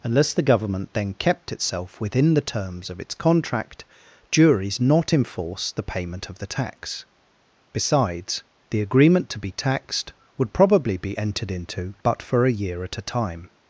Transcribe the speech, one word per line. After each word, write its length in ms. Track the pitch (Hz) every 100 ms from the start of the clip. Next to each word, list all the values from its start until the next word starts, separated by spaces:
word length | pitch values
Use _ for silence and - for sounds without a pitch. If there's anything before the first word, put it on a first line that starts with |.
Unless 300 | 120 123 147
the 80 | -
government 520 | 139 113 104 95 98
then 200 | 107 101
kept 380 | 98 175 175 -
itself 500 | - - 90 90 -
within 320 | 104 123 156
the 80 | 151
terms 480 | - 110 95 90 87
of 100 | 90
its 140 | -
contract, 720 | - 165 170 - 117 - - - _ - _ _
juries 480 | - 160 110 98 -
not 340 | 123 156 -
enforce 600 | 156 117 - 82 95 -
the 100 | -
payment 480 | - 95 90 90 -
of 80 | 92
the 80 |
tax. 640 | 101 - 113 - - - - _ _ _ _ _ _
Besides, 720 | 110 - 143 104 87 92 - _ _ _
the 120 | 107
agreement 480 | 101 131 151 180 -
to 80 | 104
be 120 | 101
taxed 600 | - 135 135 - - - _ _ -
would 160 | 123
probably 440 | - 190 202 117 92
be 200 | 98 104
entered 360 | 107 95 101
into 420 | 95 87 - 90 -
but 180 | 120 -
for 240 | - 123 127
a 60 |
year 320 | 107 98 87
at 140 | 90 -
a 40 |
time. 500 | - 120 104 85 87 _